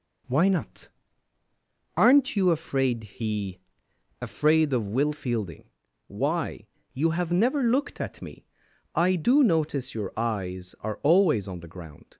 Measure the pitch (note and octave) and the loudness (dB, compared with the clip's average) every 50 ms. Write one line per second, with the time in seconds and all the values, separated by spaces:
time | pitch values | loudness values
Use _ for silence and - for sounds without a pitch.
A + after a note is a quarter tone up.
0 | _ _ _ _ _ - B2 D3 F3+ G3 F#3+ D#3+ - - _ - - - _ _ | _ _ _ _ _ -2 0 2 2 2 2 0 -2 -6 _ -18 -18 -18 _ _
1 | _ _ _ _ _ _ _ _ _ _ _ _ _ _ _ _ _ _ _ D#3+ | _ _ _ _ _ _ _ _ _ _ _ _ _ _ _ _ _ _ _ 4
2 | F#3 A#3 C4+ C#4+ - - - G3+ F#3+ F3+ E3 D#3 - - - C3+ C3+ C3 B2 A#2 | 4 6 6 6 4 2 -2 2 2 2 2 2 -2 -2 0 2 2 2 0 -2
3 | G#2+ - - - A#2 G#2+ G#2+ G#2 G2+ F#2+ F2+ - _ _ _ _ _ _ _ _ | -6 -14 -8 -4 -2 -2 -2 -2 -2 -4 -8 -10 _ _ _ _ _ _ _ _
4 | _ _ _ _ B2+ A#2 - - D3 D3+ D#3+ D#3+ D#3+ D3 C3+ A#2+ G#2+ G2 G#2 B2+ | _ _ _ _ -10 -10 -8 0 2 2 4 4 2 2 0 -2 -2 0 0 0
5 | D3 D3+ C#3+ - - B2+ A#2+ A2+ G2+ E2+ D#2 - - _ _ _ _ _ _ _ | 0 0 -2 -4 -4 -2 -2 -2 -2 -4 -10 -14 -16 _ _ _ _ _ _ _
6 | _ _ G2 G#2 B2+ D3 E3+ E3+ C#3 F#2 D2 - - _ _ _ _ _ _ B2+ | _ _ -4 -2 -2 0 0 -2 -4 -4 -6 -10 -14 _ _ _ _ _ _ -2
7 | D3+ E3 D#3+ E3+ F3 E3 E3+ F3 A3 C4 D4+ C#4+ B3+ A#3 A#3 C#4 C#4+ - - - | -2 0 0 0 -2 0 2 2 2 2 0 0 0 2 2 0 -2 -4 -6 -6
8 | C#3 G2 - - F#2 D#2 - - _ _ _ _ _ _ _ _ _ _ _ D#3 | -6 -6 -6 -8 -10 -10 -10 -12 _ _ _ _ _ _ _ _ _ _ _ 0
9 | E3+ F#3 F#3+ E3+ D3 A#3 C4 D4+ C#4 G#3 E3 D#3+ D3+ D#3 - C#3 C3 - - A2+ | 0 0 0 0 2 2 4 4 4 4 4 2 0 0 -4 -4 -4 -4 -4 -4
10 | G2+ F#2+ - A2 A#2 A#2 A2 G2+ F#2 F#2 F#2 F#2 F2+ - - _ - A2 G#2 - | -4 -4 -4 -2 -2 -2 -2 -2 -4 -4 -6 -6 -8 -10 -12 _ -6 -6 -6 0
11 | - C#3+ E3+ F#3+ G3+ F3 C3+ G#2+ F#2 G2 F#2 F2 E2+ D#2+ - F#2 E2 D#2 D2 - | 2 4 4 4 4 2 0 0 -2 -4 -8 -8 -8 -10 -10 -10 -10 -10 -12 -16
12 | - _ - | -18 _ -20